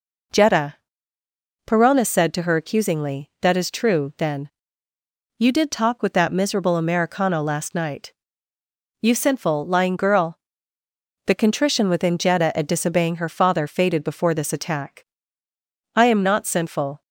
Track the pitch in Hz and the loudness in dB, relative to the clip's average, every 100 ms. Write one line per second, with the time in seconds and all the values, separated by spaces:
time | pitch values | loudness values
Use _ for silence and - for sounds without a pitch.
0 | _ _ _ - 214 180 143 - _ _ | _ _ _ 2 4 2 -2 -12 _ _
1 | _ _ _ _ _ _ - 220 240 277 | _ _ _ _ _ _ -2 4 4 4
2 | 220 - 165 180 170 160 - 220 208 156 | 2 0 0 -2 -2 -2 0 -2 0 -2
3 | 147 139 147 _ 185 180 175 - 233 165 | -4 -8 -12 _ 0 0 -2 -2 0 0
4 | 139 - 156 143 143 _ _ _ _ _ | -2 -4 -4 -4 -10 _ _ _ _ _
5 | _ _ _ _ 233 285 311 - 226 240 | _ _ _ _ 2 2 -2 0 -2 0
6 | 202 185 165 175 196 208 180 170 165 175 | -2 0 0 0 -2 -2 0 0 0 0
7 | 165 - 190 165 151 147 - 175 160 139 | -2 -2 -2 0 -2 -4 -6 -6 -6 -8
8 | - _ _ _ _ _ _ _ _ _ | -16 _ _ _ _ _ _ _ _ _
9 | 220 240 294 269 175 151 151 180 185 185 | 0 2 0 0 -2 -2 0 0 0 0
10 | 196 202 165 - _ _ _ _ _ _ | 2 2 0 -8 _ _ _ _ _ _
11 | _ _ - 190 220 - 294 - 202 175 | _ _ -4 2 0 2 0 0 0 2
12 | 180 170 180 180 160 165 147 170 175 170 | 0 0 0 2 0 -2 -2 -2 0 0
13 | 165 170 165 - 185 175 147 - 180 165 | -2 -4 -8 0 0 2 -2 -2 0 0
14 | 156 - 170 156 147 147 - 151 143 - | -4 -2 -2 0 -4 -6 -6 -6 -8 -18
15 | _ _ _ _ _ _ _ _ _ - | _ _ _ _ _ _ _ _ _ 2
16 | 240 214 190 208 - 180 165 - 139 147 | 4 4 2 0 -2 -4 -4 -4 -6 -8
17 | _ | _